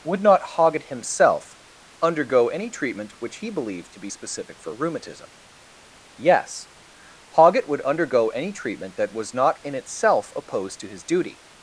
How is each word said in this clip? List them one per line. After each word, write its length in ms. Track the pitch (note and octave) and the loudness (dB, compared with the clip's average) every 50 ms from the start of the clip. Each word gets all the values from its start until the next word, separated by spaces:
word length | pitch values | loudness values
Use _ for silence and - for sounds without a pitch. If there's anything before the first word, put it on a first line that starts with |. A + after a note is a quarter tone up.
| _ | _
Would 180 | D3+ F#3 F#3+ | -4 -4 2
not 200 | G3+ G#3 F#3+ F3+ | 6 6 6 6
Hoggett 420 | - - - - E3 E3 D3+ D#3 - | 4 -2 2 4 4 4 4 0 -8
himself 760 | - - A#2 G#2+ - - - F#3 C3 E2 D2 - - - - - - - - - - - - | -8 -12 -10 -8 -10 2 4 6 6 6 2 -4 -14 -20 -20 -20 -20 -20 -20 -20 -20 -6 -2
undergo 480 | E3 E3 E3+ D3+ C#3+ A2+ C3 B2 A#2+ A#2+ | -2 0 0 -2 -2 2 4 4 4 4
any 220 | - E3+ G#3+ A#3+ | 0 -4 -8 -8
treatment 500 | - - C#3+ B2 G2 G2 G#2+ G#2 - - | -8 -6 -6 -6 -6 -8 -10 -12 -10 -10
which 160 | A#2+ A#2 - | -10 -10 -10
he 140 | - G#3 A#3 | -10 -10 -8
believed 420 | G#3 E3 B2 G#2+ F#2+ F2 E2 - - | -6 -6 -6 -6 -8 -8 -12 -14 -18
to 60 | G2 | -16
be 100 | G#2 | -14
specific 500 | G2+ - - - F2+ - - F#2 - E2 | -14 -14 -14 -12 -12 -12 -12 -12 -14 -16
for 160 | - - D#2+ D2+ | -16 -14 -14 -8
rheumatism? 560 | A2 D3 E3+ D#3+ B2+ - F2 D#2 - - - - - - - - - - - - - - - - - - - - | -6 -6 -6 -6 -8 -12 -14 -18 -20 -20 -20 -20 -20 -20 -20 -20 -20 -20 -20 -20 -20 -20 -20 -20 -20 -20 -20 -18
Yes; 540 | - A#2+ E3 F3 - - - - - - - - - - - - - - - - - - - | 0 4 4 4 4 2 -6 -14 -16 -16 -18 -20 -20 -20 -20 -20 -20 -20 -20 -20 -20 -20 -2
Hoggett 360 | - - D#3+ E3+ F#3+ - - | 6 8 8 8 6 4 -2
would 140 | - C#3+ C3 | -2 -4 -2
undergo 480 | - C3+ D3 D#3+ E3+ C3 B2+ A#2+ A2+ A2 | 0 -2 0 0 -2 2 2 2 2 2
any 240 | - A#2+ D#3 G3+ G3+ | 0 -4 -6 -6 -8
treatment 420 | - - A#2 F#2+ - F#2+ F#2+ - | -8 -8 -8 -6 -6 -10 -12 -4
that 180 | - G#2 G2 G2 | -4 -4 -4 -4
was 200 | A2 A2 - - | -10 -10 -6 -2
not 260 | B2+ C3 D#3 D#3 - | 0 0 0 0 -2
in 140 | - C#3+ C#3 | -8 -10 -10
itself 560 | C3 - - - - - A3 F3 A2 - - - | -10 -10 -12 -6 0 2 2 2 2 0 -4 -10
opposed 420 | D3 - - - A2 F#2+ F#2+ - - | -10 -10 -6 -6 -6 -6 -6 -10 -14
to 80 | - G2 | -16 -16
his 140 | G#2 F2+ - | -16 -16 -4
duty. 400 | - E3 F#3 D#3 G2 - - - - - - | -2 -2 0 0 -4 -8 -16 -20 -20 -20 -20